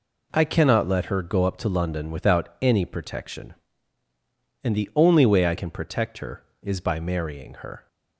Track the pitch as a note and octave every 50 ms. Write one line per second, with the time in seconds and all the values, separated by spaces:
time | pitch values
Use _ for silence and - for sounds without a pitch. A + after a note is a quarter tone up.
0 | _ _ _ _ _ _ - D#3+ D#3+ - - E3+ D#3 C#3 A#2+ A2 D#2+ F2+ F#2+ F#2
1 | F2+ - G2+ F#2+ F2 F2 - F#2 F2+ F#2 - - - G#2+ F#2 F2+ F2 E2 D#2 D#2
2 | D2+ D#2 D#2+ E2 - G#2 F2+ E2+ E2+ - _ _ C3 C3 A#2 G#2 F2 - - E2+
3 | D#2 - - C2 - - - - A1 A1+ D#2+ _ _ _ _ _ _ _ _ _
4 | _ _ _ _ _ _ _ _ _ _ _ _ - B2+ G#2+ G#2+ G#2 - _ D3
5 | D#3+ F3+ F3 D#3+ C3+ A2 G#2 F#2 F2 E2+ E2 - G2 E2+ - - D#2+ _ - -
6 | A2+ - _ - - B1 B1 - _ _ _ _ - G2 G2 F2+ - F2 D#2 D#2+
7 | E2 F2 F2+ F2 E2+ D#2 D2 C#2+ C2 - - - - A1 - - _ _ _ _
8 | _ _ _